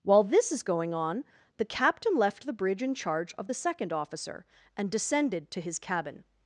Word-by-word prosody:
While 200 +2 +9
this 380 - +5
is 290 -7 -2
going 170 -2 0
on 165 - -2 0.3
the - - 0
Captain 455 -6 +3
left 200 -1 +2
the 295 - -4
bridge 195 +1 -1
in 265 +1 0
charge 165 -7 -3
of 220 0 -9
the 255 - -3
Second 325 - -2
Officer 155 +3 -5 0.3
and 200 -2 -2
descended 220 - +1
to 185 - -6
his 170 -1 -4
cabin. 165 -6 -4
195 Hz, 195 wpm, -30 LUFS, 165-260 Hz, 0.3 s, While